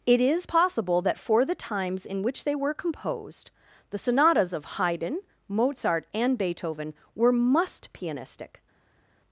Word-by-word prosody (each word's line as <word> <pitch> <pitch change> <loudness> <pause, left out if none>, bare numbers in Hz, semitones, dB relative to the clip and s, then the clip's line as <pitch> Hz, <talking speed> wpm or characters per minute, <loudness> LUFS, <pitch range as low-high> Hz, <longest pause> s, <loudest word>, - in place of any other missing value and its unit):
It 245 0 +6
is 300 +8 +3
possible 230 - +2
that 195 - 0
for 225 +3 +3
the 355 - -1
times 190 - -4
in 195 0 -4
which 240 +4 -2
they 290 0 +1
were 285 +1 -1
composed, 330 +1 -6 0.4
the 205 - -4
sonatas 250 - +4
of 150 -3 -7
Haydn, 180 - -1 0.3
Mozart 220 - 0
and 245 +4 +1
Beethoven 165 -5 -4 0.2
were 240 +3 +5
must 255 +9 +1
pianistic. - - -8
240 Hz, 140 wpm, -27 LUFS, 185-280 Hz, 0.4 s, It